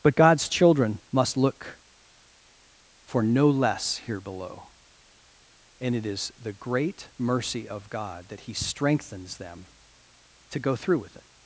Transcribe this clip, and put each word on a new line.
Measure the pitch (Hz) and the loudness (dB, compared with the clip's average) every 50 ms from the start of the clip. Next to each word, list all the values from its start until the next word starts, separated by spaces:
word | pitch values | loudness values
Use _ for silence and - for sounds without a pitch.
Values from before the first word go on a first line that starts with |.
| - | 4
But | 151 - | 4 6
God's | - 160 160 165 147 - - | 8 8 8 8 6 0 -4
children | - - 175 170 160 143 123 107 110 - - _ | 2 6 6 6 6 6 2 0 0 -6 -8 _
must | - 135 123 - - | 0 0 2 2 2
look | 135 127 135 - _ - - - - _ _ _ _ _ _ _ _ _ _ _ _ _ _ _ _ _ _ _ _ _ _ _ _ _ | 0 0 0 0 _ -16 -16 -18 -18 _ _ _ _ _ _ _ _ _ _ _ _ _ _ _ _ _ _ _ _ _ _ _ _ _
for | - - 123 | -2 0 0
no | 110 110 117 131 147 147 | 2 4 4 6 4 4
less | 139 135 131 113 101 - - - - | 4 4 0 0 0 -2 -4 -6 -6
here | - - - 110 95 | -6 -6 -8 -8 -8
below; | 95 101 95 92 92 90 95 90 - - - _ _ _ _ _ _ _ _ _ _ _ _ _ - _ _ _ _ _ _ _ | -8 -10 -10 -10 -10 -10 -12 -14 -18 -20 -20 _ _ _ _ _ _ _ _ _ _ _ _ _ -20 _ _ _ _ _ _ _
and | 131 127 120 | -4 -2 -2
it | 117 110 | -2 -4
is | 107 98 95 - - - - | -4 -6 -6 -8 -10 -12 -10
the | 120 110 101 | -10 -10 -10
great | - - 123 123 127 147 175 - - - - - | -10 -6 -2 -2 0 0 -2 -6 -8 -20 -20 -8
mercy | - 123 120 123 123 113 - - 120 110 | -4 -2 0 0 0 -2 -4 -8 -8 -8
of | 107 107 104 101 - | -10 -12 -12 -12 -10
God | - 110 107 98 87 87 90 98 | -10 -8 -8 -8 -12 -14 -14 -14
that | 107 98 | -16 -14
He | - - 104 | -12 -12 -8
strengthens | - - - - - 143 143 151 143 - - 107 92 92 90 - | -8 -6 -6 -4 0 2 2 2 0 -2 -8 -14 -14 -14 -14 -14
them | - 98 87 87 85 92 - - _ - _ - _ _ _ _ _ _ _ _ _ - - | -14 -14 -16 -16 -18 -20 -20 -20 _ -20 _ -20 _ _ _ _ _ _ _ _ _ -20 -10
to | - 147 | -10 -4
go | 120 139 131 | -2 -2 -2
through | - - - 180 135 | -2 0 0 0 0
with | 92 - - | 0 -8 -20
it. | - - - _ - - | -20 -20 -20 _ -20 -20